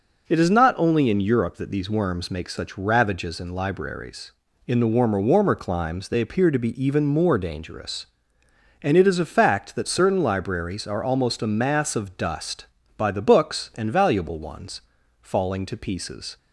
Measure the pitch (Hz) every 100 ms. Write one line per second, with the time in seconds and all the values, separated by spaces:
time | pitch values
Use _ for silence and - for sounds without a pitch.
0 | _ _ _ 160 170 214 254 - 165 160
1 | 131 101 98 117 85 - 87 98 92 107
2 | 95 87 87 90 87 - 87 - 98 117
3 | 107 90 87 80 87 90 95 95 71 64
4 | 62 - - _ _ _ - 120 117 117
5 | 120 101 107 190 196 113 - 87 82 85
6 | - 117 113 - 180 131 117 - 135 147
7 | 147 147 175 120 87 78 78 - - -
8 | - _ _ _ _ _ _ _ 147 170
9 | 190 180 160 - 196 101 - - 107 -
10 | 185 190 135 95 92 90 85 104 104 104
11 | 127 131 123 - 113 107 127 151 147 120
12 | 98 - 92 78 - - - _ _ -
13 | 104 98 113 214 151 - - - 110 151
14 | 196 104 82 82 76 78 98 - _ _
15 | _ _ - 104 92 95 95 110 - 90
16 | - 58 - - _